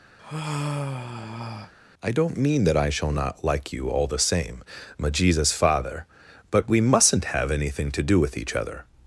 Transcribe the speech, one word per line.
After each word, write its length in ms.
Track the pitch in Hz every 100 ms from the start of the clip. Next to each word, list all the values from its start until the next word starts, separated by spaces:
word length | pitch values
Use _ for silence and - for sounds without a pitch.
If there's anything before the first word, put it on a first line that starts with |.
| _ - - 156 151 147 147 143 139 131 120 117 110 113 113 107 107 - - _
I 100 | -
don't 260 | 139 165 -
mean 260 | 139 147
that 120 | 90 76
I 140 | 73
shall 220 | 78 76
not 320 | 73 67 -
like 280 | 78 73 -
you 160 | 64 64
all 200 | 65 71
the 100 | 73
same; 440 | - 90 67 - - - - -
my 140 | 76
jesus 420 | 73 90 78 76
father 540 | - 82 73 64 71 - - - - _
but 180 | 104 -
we 120 | 113
mustn't 440 | 117 220 - 98
have 260 | 87 65 67
anything 400 | 73 71 69 71
to 100 | 76
do 180 | 71 98
with 160 | 71 -
each 180 | -
other." 300 | 58 53 - - _